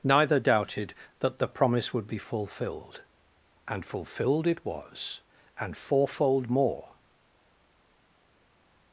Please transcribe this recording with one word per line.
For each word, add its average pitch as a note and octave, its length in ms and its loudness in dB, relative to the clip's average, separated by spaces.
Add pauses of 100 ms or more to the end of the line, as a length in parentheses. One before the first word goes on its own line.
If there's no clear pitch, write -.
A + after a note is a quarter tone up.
Neither C#3 360 4
doubted A2 560 0 (240)
that C3 180 0
the A#2+ 100 0
promise A#2+ 460 2
would G#2+ 140 -4
be A2 100 -6
fulfilled, G2 840 -8 (640)
and G2+ 180 -6
fulfilled C3 600 0
it E3+ 180 -2
was - 560 -8 (380)
and A2 180 -6
fourfold C3+ 720 2
more. A#2+ 460 0 (2000)